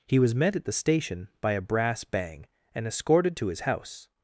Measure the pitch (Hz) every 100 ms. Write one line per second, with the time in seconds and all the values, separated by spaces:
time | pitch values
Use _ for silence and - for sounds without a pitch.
0 | - 131 123 120 170 202 - - - 160
1 | - 90 92 _ 107 101 92 110 117 113
2 | - 98 87 76 71 _ _ 127 113 -
3 | - 165 180 170 107 85 - 107 - -
4 | - _